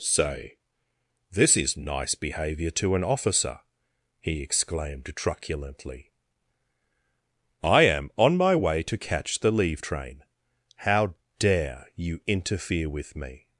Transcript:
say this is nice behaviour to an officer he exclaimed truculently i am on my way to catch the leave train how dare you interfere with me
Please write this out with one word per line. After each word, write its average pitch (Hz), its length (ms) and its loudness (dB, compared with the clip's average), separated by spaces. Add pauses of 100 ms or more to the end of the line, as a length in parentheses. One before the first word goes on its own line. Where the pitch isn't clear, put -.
say - 560 -2 (720)
this 113 260 6
is - 220 0
nice 71 380 -4
behaviour 78 560 -4
to 95 240 0
an 90 80 2
officer 98 560 0 (600)
he 80 220 -2
exclaimed 73 720 -4
truculently 69 960 -6 (1500)
i 107 200 6
am 73 360 2
on 143 200 6
my 185 180 4
way 82 260 2
to - 160 -4
catch - 440 -4
the 110 100 4
leave 90 320 0
train 69 420 -8 (520)
how 101 400 0 (240)
dare 78 560 0
you 85 320 -4
interfere 90 640 -2
with 71 260 -8
me 65 320 -12 (120)